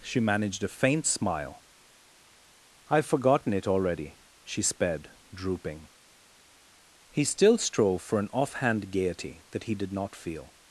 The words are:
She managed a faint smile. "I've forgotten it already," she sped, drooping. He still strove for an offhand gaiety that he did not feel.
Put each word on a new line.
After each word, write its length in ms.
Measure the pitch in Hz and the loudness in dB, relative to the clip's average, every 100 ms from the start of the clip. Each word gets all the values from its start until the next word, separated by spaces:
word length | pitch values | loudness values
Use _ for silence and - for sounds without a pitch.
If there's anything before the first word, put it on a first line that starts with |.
She 180 | - 131 | -2 0
managed 440 | 110 104 107 95 | 2 2 0 -2
a 40 | 101 | -6
faint 380 | - 131 156 | 0 2 2
smile. 580 | - - 101 80 69 - - - - - _ - - - - _ _ - - | 0 0 0 -2 -6 -12 -20 -20 -20 -20 _ -20 -20 -20 -20 _ _ -20 2
"I've 160 | 151 | 2
forgotten 480 | 151 147 127 139 - | 4 2 4 4 2
it 140 | 98 101 | 0 2
already," 500 | 95 92 82 76 - - - | 2 2 -2 -6 -12 -20 -20
she 180 | - - | -8 -2
sped, 500 | 101 - 92 78 71 - - | -2 0 0 -2 -8 -20 -18
drooping. 560 | 92 92 90 - 78 78 - - _ _ - _ - _ - _ _ - | -8 -4 -4 -6 -10 -16 -20 -20 _ _ -20 _ -20 _ -20 _ _ -8
He 140 | - | -2
still 340 | 143 - 202 233 | -2 4 4 6
strove 440 | - - 101 90 | 2 2 2 2
for 180 | - 107 | 0 -2
an 100 | 101 | 0
offhand 560 | 120 139 - 123 110 98 | -2 -2 0 0 0 -2
gaiety 520 | 95 92 82 76 78 - | -2 -2 -4 -10 -14 -10
that 140 | 107 | -8
he 100 | - | -6
did 180 | 98 98 | -4 -4
not 220 | 98 101 | -4 -6
feel. 380 | - 90 78 62 - - | -8 -10 -10 -12 -20 -20